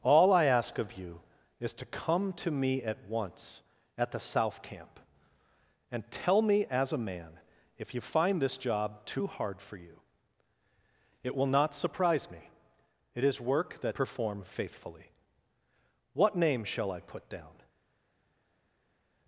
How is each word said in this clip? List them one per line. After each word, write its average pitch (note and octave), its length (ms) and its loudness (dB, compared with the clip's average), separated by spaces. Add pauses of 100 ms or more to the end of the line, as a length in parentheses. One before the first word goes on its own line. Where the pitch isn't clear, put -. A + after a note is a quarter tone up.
All D#3+ 300 8
I E3+ 120 6
ask B2+ 340 2
of G#2+ 180 -6
you F2 240 -10 (380)
is A#2+ 160 -4
to - 100 -8
come F#3 480 -2
to F#3 160 -4
me C3+ 320 2
at G#2+ 240 -4
once G2+ 560 -6 (360)
at A#2+ 140 0
the A#2 80 -6
south - 440 -2
camp - 360 -16 (920)
and A#2 180 -6
tell G3 320 2
me G#3 240 2
as C3 260 0
a D#3 60 0
man F2+ 420 -6 (380)
if - 160 -10
you A#2+ 80 -4
find E3+ 400 0
this C3+ 160 0
job G#2+ 480 -2
too - 220 -4
hard G2+ 340 -6
for - 160 -14
you. E2+ 240 -18 (1200)
It B2+ 120 -4
will C3+ 120 2
not C#3+ 280 2
surprise E3+ 560 0
me. E2+ 180 -16 (640)
It A#2+ 100 -2
is C3+ 160 2
work C3+ 420 -2
that A2+ 160 -4
perform G#2+ 480 -2
faithfully. - 680 -10 (1000)
What G3+ 220 4
name D3+ 280 2
shall G2+ 280 -2
I F2 100 -6
put - 300 -14
down?" E2 320 -14 (1700)